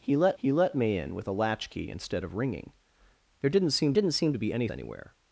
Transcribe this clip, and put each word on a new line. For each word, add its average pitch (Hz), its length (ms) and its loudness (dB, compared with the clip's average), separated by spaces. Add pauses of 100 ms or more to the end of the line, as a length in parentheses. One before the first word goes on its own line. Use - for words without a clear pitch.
He 139 140 2
let 180 220 4
he 135 140 2
let 165 220 2
me 110 240 2
in 78 160 -6
with 92 120 -6
a 104 40 -4
latchkey 110 580 -4
instead - 340 -6
of 90 120 -10
ringing. 110 380 -4 (680)
There 139 80 2
didn't 180 220 2
seem 139 240 2
didn't 175 200 4
seem 151 220 2
to 120 40 -2
be 101 140 0
any 117 200 0
anywhere. 57 440 -10 (180)